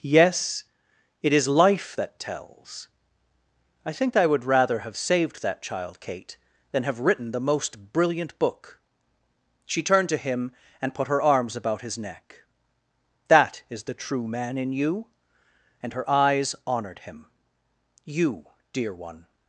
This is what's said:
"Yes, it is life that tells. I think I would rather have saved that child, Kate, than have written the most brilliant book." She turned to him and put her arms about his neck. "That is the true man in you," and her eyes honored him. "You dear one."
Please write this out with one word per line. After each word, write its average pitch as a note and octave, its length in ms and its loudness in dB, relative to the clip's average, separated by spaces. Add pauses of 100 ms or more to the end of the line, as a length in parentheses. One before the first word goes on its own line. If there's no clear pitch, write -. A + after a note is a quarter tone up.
"Yes, D#3+ 600 4 (580)
it D3+ 100 2
is C#3+ 160 4
life E3+ 480 4
that - 240 -6
tells. - 680 -12 (960)
I D#3+ 80 -8
think B3+ 240 -2
I F#3 120 6
would C#3+ 180 2
rather B2+ 340 4
have G#2 160 -10
saved F3 460 0
that G2 200 -4
child, F2+ 380 -8
Kate, - 380 -12 (340)
than C3 120 -2
have A#2+ 180 -4
written B2+ 300 0
the B2 100 -4
most C3 500 -4
brilliant E3+ 480 -2
book." - 400 -2 (880)
She - 180 -4
turned F#3+ 260 2
to D#3 80 0
him B2+ 360 -4 (280)
and C3 120 -4
put B2+ 160 -4
her C#3+ 120 2
arms C3 340 2
about A2 260 -4
his A#2 160 -10
neck. - 480 -14 (840)
"That D3+ 420 6
is A2 140 -12
the B2+ 100 -8
true B2 340 -6
man B2 300 -6
in C3 140 -4
you," D3+ 360 -2 (760)
and A#2+ 80 -8
her B2+ 180 -6
eyes C#3 460 2 (100)
honored A2 340 -4
him. - 300 -18 (760)
"You D3 400 -2 (260)
dear A2 240 -4
one." E2 320 -16 (220)